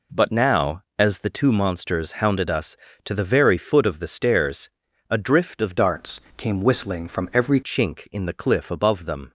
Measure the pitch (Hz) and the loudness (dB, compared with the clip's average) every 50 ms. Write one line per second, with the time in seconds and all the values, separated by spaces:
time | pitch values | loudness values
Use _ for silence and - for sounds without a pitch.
0 | _ _ - - 107 - 107 117 123 139 120 85 71 71 80 92 _ _ _ - | _ _ 0 0 0 2 2 2 2 4 2 2 2 0 -4 -6 _ _ _ 2
1 | 104 104 98 - - 101 - - 139 139 113 101 98 95 90 82 - - 90 82 | 2 2 2 -2 -6 -6 -4 0 2 2 2 2 0 0 -2 -4 -4 -4 -4 -2
2 | 80 - - - 110 107 101 95 90 85 85 78 - - - _ - - - _ | -4 -6 -4 -2 0 0 0 0 -2 -2 -2 -4 -6 -8 -14 _ -20 -20 -20 _
3 | _ - 107 98 98 90 120 139 143 117 95 85 - - - 147 120 104 78 78 | _ -6 -4 -4 -2 2 2 4 4 4 4 2 0 2 2 4 4 2 -2 -2
4 | 87 - - - - 120 113 90 76 69 69 - - - _ _ _ _ _ _ | -6 -6 -4 -2 0 2 2 2 0 0 -4 -6 -10 -10 _ _ _ _ _ _
5 | _ _ 113 113 95 - 135 170 - - - - 110 95 90 117 104 92 85 - | _ _ -4 -4 0 2 2 2 2 0 -6 -6 -6 -2 0 2 2 2 0 -2
6 | - - - - _ _ _ - - 113 101 92 95 123 123 - - 101 90 85 | -6 -8 -8 -8 _ _ _ -8 -4 -2 -2 2 2 2 2 2 -2 -4 -6 -6
7 | 82 87 - - 90 - - 123 123 - 143 131 - - - - 117 82 71 - | -8 -6 -6 -6 -6 0 0 0 2 2 0 0 0 -2 -2 0 -2 -2 -2 -10
8 | - _ - 101 92 87 82 - - 135 110 85 - - 87 78 104 107 107 90 | -18 _ -8 -6 -6 -6 -6 -4 0 0 0 0 0 -6 -4 0 2 0 0 0
9 | 82 80 76 69 69 60 | -4 -8 -8 -8 -8 -12